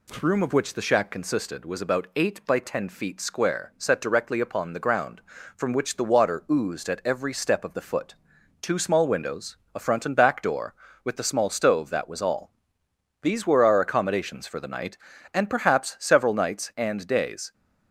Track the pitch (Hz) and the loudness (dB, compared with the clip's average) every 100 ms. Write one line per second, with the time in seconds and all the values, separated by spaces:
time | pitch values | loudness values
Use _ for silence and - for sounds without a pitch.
0 | - - 151 202 160 139 - - - 113 | -14 -2 0 2 2 2 0 -8 2 2
1 | 101 98 87 113 - 67 82 92 92 92 | 2 -8 -4 -4 -4 -12 -8 -6 0 -2
2 | - 143 180 202 - 127 - 120 95 - | -2 -2 -2 -2 -2 -2 -2 -6 -6 -6
3 | 98 90 - - 104 67 - _ - 127 | -8 -6 -10 0 0 0 -10 _ -2 0
4 | 120 117 - 117 117 104 85 85 120 110 | 2 0 0 -4 -2 -4 -4 -4 0 0
5 | 67 58 _ - - _ 135 127 143 - | -2 -14 _ -20 -20 _ -2 -2 -4 -4
6 | 113 120 104 82 - 151 101 82 - 87 | 4 6 4 0 0 0 0 -4 -6 -4
7 | 123 127 135 131 - 98 90 - - 87 | -4 -4 -6 -4 0 0 0 -10 -4 -4
8 | - _ _ _ _ _ - 175 - 160 | -4 _ _ _ _ _ -6 -4 2 2
9 | 156 92 71 73 - - _ - - 117 | 2 0 -2 -8 -12 -18 _ -6 0 0
10 | 143 135 127 - 95 69 57 _ - - | 0 4 4 4 -2 -2 -6 _ -20 -8
11 | 127 - 123 131 101 - 143 85 76 80 | -8 -4 -4 0 -2 4 4 4 0 -4
12 | - 82 95 71 - _ _ _ _ _ | -4 -4 -2 -2 -8 _ _ _ _ _
13 | _ _ 151 226 190 139 113 101 92 127 | _ _ -2 -2 2 6 6 6 2 0
14 | 98 98 - 65 - 82 69 64 87 - | 0 -2 -4 -12 -12 -12 -10 -8 -10 -12
15 | - - - 185 202 240 190 135 - - | -20 -20 -6 -4 -2 0 2 2 0 -10
16 | - 147 120 107 87 101 - - 113 104 | 4 6 6 2 0 -2 -10 -6 -4 -4
17 | 90 123 69 53 - _ _ _ _ | -2 -2 -2 -8 -14 _ _ _ _